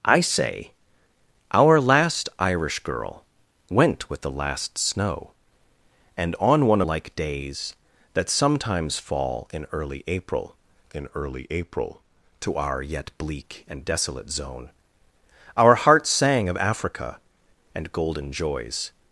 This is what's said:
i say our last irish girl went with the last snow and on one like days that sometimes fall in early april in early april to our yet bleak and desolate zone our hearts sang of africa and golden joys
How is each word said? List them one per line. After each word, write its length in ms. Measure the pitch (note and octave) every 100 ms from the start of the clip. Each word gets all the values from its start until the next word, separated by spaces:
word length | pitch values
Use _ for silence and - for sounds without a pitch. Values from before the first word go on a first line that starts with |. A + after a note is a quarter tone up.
i 180 | - D3
say 500 | F3 - A#1+ G1+ - _ _ _ _ _ _ _ _
our 260 | G#2+ D3+ D#3
last 480 | B2+ C#3 E3+ - - -
irish 400 | F#2 F2+ D2+ -
girl 440 | D#2 B1 G1+ G1+ _ _ _ _ _
went 400 | G2 D#3 - -
with 120 | C#2+
the 100 | C#2+
last 480 | C2+ C#2+ C2+ - -
snow 520 | - - G2+ C#2 - _ _ _ _ _ _ _ _ -
and 180 | E2+ -
on 260 | G#2+ D3+
one 160 | B2+ G#2+
like 340 | D#2+ D#2+ -
days 600 | - D#2 C#2 C#2 - - - _ _ _
that 160 | - F2+
sometimes 680 | - C#3+ D3 A#2 F2+ D#2 -
fall 500 | - C#2+ C2 A#1+ -
in 140 | D#2+ D2
early 320 | D#2 D2 C2+ -
april 480 | F2+ - C2 G1+ _ _ _ _
in 140 | - C#2+
early 340 | - C#2+ C2 B1+
april 520 | E2+ E2+ - G1+ - _ _ _ _
to 120 | - D2
our 260 | C#2+ C2+
yet 280 | C#2 D2+ - _
bleak 480 | D#2 D2 - - -
and 180 | C#2+ -
desolate 440 | D#2+ - C2 G1+
zone 400 | - C2+ B1 B1 _ _ _ _ _ _ _ - -
our 200 | A#2 A#2+
hearts 340 | - D#3 -
sang 400 | - C#3 C3+ F#2
of 80 | F2
africa 580 | F#2+ A2+ - - B1+ - _ _ _ _ _
and 180 | E2 D#2
golden 380 | - D#2+ D2+ C#2+
joys 640 | C#2 D#2+ C#2 A#1 - - _ _